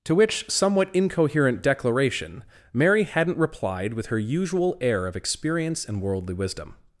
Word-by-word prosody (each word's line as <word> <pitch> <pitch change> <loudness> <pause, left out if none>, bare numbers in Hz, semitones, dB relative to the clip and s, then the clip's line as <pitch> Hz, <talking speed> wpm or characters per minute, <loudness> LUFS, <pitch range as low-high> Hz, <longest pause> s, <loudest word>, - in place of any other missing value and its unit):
To 160 - +1
which 220 +1 +3
somewhat 195 -1 +2
incoherent 155 -8 +2
declaration 135 -2 0 0.3
Mary 190 - +5
hadn't 165 -1 0
replied 105 - -2
with 115 -1 -6
her 110 - -2
usual 180 - -1
air 120 -7 +1
of 90 - -7
experience 160 - -2
and 105 -3 -6
worldly 95 -1 -4
wisdom. 95 +1 -7
150 Hz, 145 wpm, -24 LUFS, 105-180 Hz, 0.3 s, Mary